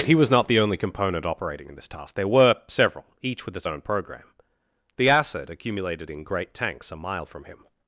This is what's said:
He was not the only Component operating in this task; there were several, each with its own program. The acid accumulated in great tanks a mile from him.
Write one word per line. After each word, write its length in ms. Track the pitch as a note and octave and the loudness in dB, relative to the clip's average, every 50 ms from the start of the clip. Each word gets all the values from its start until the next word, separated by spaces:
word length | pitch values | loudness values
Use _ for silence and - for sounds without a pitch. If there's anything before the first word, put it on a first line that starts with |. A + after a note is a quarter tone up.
| - | 2
He 100 | C3 E3 | 4 4
was 160 | D#3+ D3+ A#2 | 4 6 4
not 160 | B2+ B2 A2 | 4 2 4
the 120 | - A#2+ A2 | 4 4 4
only 180 | G#2+ G#2 G2 | 4 2 0
Component 480 | - - G2 - - G2+ F#2+ F2 E2 D#2 | -2 -2 -6 -2 -2 -2 -2 -2 -2 -2
operating 420 | E2+ D#2+ - - D#2+ D2 C#2+ C#2+ | -4 -4 -4 -6 -8 -6 -8 -12
in 80 | C#2 C#2+ | -16 -16
this 120 | C#2+ - | -16 -14
task; 280 | - - D#2+ D2 - - | -14 -14 -14 -14 -10 -6
there 120 | G2+ G2 | -4 -2
were 280 | G2 A2+ C3 C3 B2 A2 - _ | 4 6 8 8 8 6 2 _
several, 380 | - - - B2 F#2+ - - - _ _ _ | -6 2 2 2 2 2 -4 -20 _ _ _
each 240 | - B2+ A#2+ - - | -8 -8 -8 -6 -10
with 100 | - F2+ | -10 -10
its 120 | F2+ - | -6 -6
own 160 | E2 D#2 D2 | -6 -6 -6
program. 420 | _ - G#2 G2+ E2+ - C2 B1+ - _ _ _ _ _ _ _ _ _ _ _ _ _ _ | _ -4 -4 -4 -4 -6 -14 -18 -18 _ _ _ _ _ _ _ _ _ _ _ _ _ _
The 120 | - B2+ C3 | 2 4 6
acid 400 | C#3+ D3+ D3 - - E2 C#2 - | 6 4 2 0 -6 -8 -8 -10
accumulated 600 | E2+ _ - A#2+ G#2 G2 F#2 F2+ E2+ D#2 D#2+ D#2 | -14 _ -6 -6 -4 -4 -4 -4 -4 -6 -8 -12
in 140 | D2+ D2+ D#2 | -12 -12 -8
great 300 | - F#2+ F2 F2+ _ _ | -6 -4 -4 -4 _ _
tanks 380 | - B2 G#2 E2 - - - | -6 -6 -6 -6 -8 -12 -12
a 40 | F#2 | -12
mile 300 | E2 E2 F#2 G2 F2+ - | -10 -8 -6 -6 -6 -8
from 200 | - - D#2 - | -10 -14 -18 -16
him. 200 | - - _ _ _ _ _ _ | -16 -20 _ _ _ _ _ _